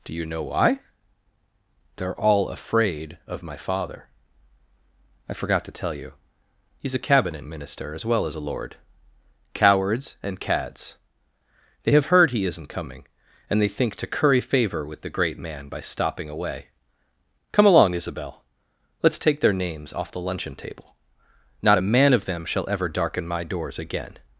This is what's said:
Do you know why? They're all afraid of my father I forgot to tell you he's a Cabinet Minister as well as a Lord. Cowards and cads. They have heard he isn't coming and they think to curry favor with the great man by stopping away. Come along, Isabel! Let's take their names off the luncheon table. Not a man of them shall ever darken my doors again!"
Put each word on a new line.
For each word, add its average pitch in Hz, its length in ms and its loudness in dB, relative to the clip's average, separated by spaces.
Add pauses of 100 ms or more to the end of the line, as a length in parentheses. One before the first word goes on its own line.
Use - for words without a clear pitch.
Do - 100 -8
you 82 120 -4
know 80 180 -6
why? 95 360 2 (1160)
They're 92 220 -4
all 104 300 4
afraid 82 680 -2 (100)
of 87 160 -6
my 76 140 -8
father 92 500 -4 (1200)
I - 40 -6
forgot 95 320 -2
to 98 60 -12
tell 85 220 -6
you 69 200 -10 (680)
he's 131 160 -4
a - 140 -6
Cabinet 90 340 2
Minister 76 500 -8
as 80 120 -8
well 113 200 2
as 76 100 -4
a 78 40 -6
Lord. 69 360 -6 (760)
Cowards 101 720 2
and 95 160 -6
cads. - 560 -4 (880)
They 139 80 2
have 143 180 4
heard 175 240 6
he 107 140 0
isn't 85 240 -6
coming 69 340 -8 (460)
and 107 120 4
they 104 60 4
think 110 280 -2
to - 120 -6
curry 135 320 2
favor 104 460 0
with 76 160 -10
the 87 80 -8
great 82 280 -2
man 76 300 -10
by 73 140 -8
stopping 80 480 -4
away. 76 380 -6 (840)
Come 208 140 4
along, 127 300 8
Isabel! 76 480 -6 (600)
Let's 156 160 4
take 151 220 0
their 107 120 4
names 82 380 -4
off - 220 -6
the 90 80 -6
luncheon 92 340 -6
table. - 400 -14 (680)
Not 104 180 6
a 92 140 2
man 135 220 6
of 117 140 2
them 85 180 -6
shall - 240 -4
ever 92 220 -2
darken 85 360 -2
my 87 180 -4
doors 82 360 -6
again!" 80 380 -8 (220)